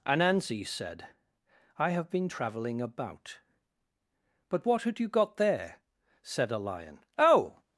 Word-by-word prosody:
Ananzi 155 - +2
said, - - -8 0.7
"I 155 +3 +1
have 175 -1 -2
been 185 0 -1
travelling 115 -5 -5
about." 120 -1 -9 1.1
"But 180 +3 -2
what 235 -1 +3
had 235 -1 -3
you 230 -1 -1
got 210 -1 +2
there?" 205 - 0 0.4
said - - -2
a 110 - -2
Lion. 90 -7 -9
"Oh! - - +6
170 Hz, 130 wpm, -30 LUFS, -, 1.1 s, Oh